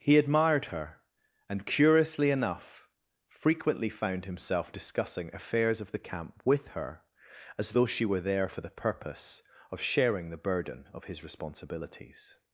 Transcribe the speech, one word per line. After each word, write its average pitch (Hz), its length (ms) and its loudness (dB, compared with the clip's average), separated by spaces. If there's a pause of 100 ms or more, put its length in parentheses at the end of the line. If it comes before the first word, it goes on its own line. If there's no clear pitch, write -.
He 147 140 8
admired 151 480 4
her, 78 380 -8 (460)
and 101 160 -4
curiously 151 640 4
enough - 580 -2 (400)
frequently 151 640 0
found 92 340 -4
himself 90 480 -2
discussing - 600 -2
affairs 113 480 0
of 101 100 -10
the 104 60 -6
camp - 480 -8
with 143 220 2
her 76 360 -8 (540)
as 107 140 -2
though 123 140 6
she 117 200 2
were 95 160 0
there 95 260 2
for - 140 -8
the 87 80 -10
purpose - 720 -4 (280)
of 92 120 -6
sharing 104 480 2
the 82 80 -8
burden 78 560 -2
of - 100 -10
his 90 180 -10
responsibilities. - 1160 -10 (140)